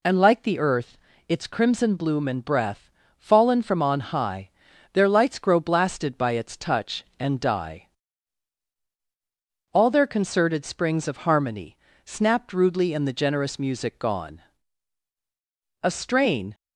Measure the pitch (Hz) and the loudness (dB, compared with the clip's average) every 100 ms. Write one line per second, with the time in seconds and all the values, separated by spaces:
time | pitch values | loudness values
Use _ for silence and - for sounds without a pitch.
0 | 175 185 196 240 - 156 147 123 - - | 2 4 6 4 -2 -2 0 0 -4 -20
1 | _ _ - - - - 233 240 233 185 | _ _ -4 -4 -4 0 0 2 0 0
2 | 160 151 143 127 123 139 107 104 _ _ | 0 0 -2 -4 0 0 0 -6 _ _
3 | _ _ - 214 240 247 226 180 143 143 | _ _ 2 4 6 2 0 0 0 -2
4 | 123 156 110 95 98 _ _ _ _ 185 | -2 -4 -2 -4 -12 _ _ _ _ 0
5 | 196 208 240 - - 170 160 170 180 - | 4 4 2 -2 0 0 2 0 0 -2
6 | 147 - 123 117 - - - 123 - - | -8 -2 -2 -2 -6 -12 -4 -4 -4 -12
7 | _ _ 139 131 131 101 80 80 _ _ | _ _ -4 -2 -2 -2 -6 -14 _ _
8 | _ _ _ _ _ _ _ _ _ _ | _ _ _ _ _ _ _ _ _ _
9 | _ _ _ _ _ _ _ - 233 285 | _ _ _ _ _ _ _ 2 4 4
10 | 285 214 190 190 165 156 - - 165 160 | 2 0 0 2 2 0 -6 -4 -2 -2
11 | 151 135 170 151 135 104 82 _ _ _ | -4 -4 2 2 2 -6 -12 _ _ _
12 | - - 214 233 - 185 185 175 180 151 | -20 -2 0 0 -2 0 0 2 -2 0
13 | 139 123 143 147 139 - 135 123 120 _ | -2 0 -2 -2 -4 -4 -6 -4 -6 _
14 | 117 98 78 80 _ _ _ _ _ _ | -4 -4 -8 -16 _ _ _ _ _ _
15 | _ _ _ _ _ _ _ _ 170 - | _ _ _ _ _ _ _ _ -4 -4
16 | - 254 269 131 95 107 _ | -4 0 0 -2 -6 -14 _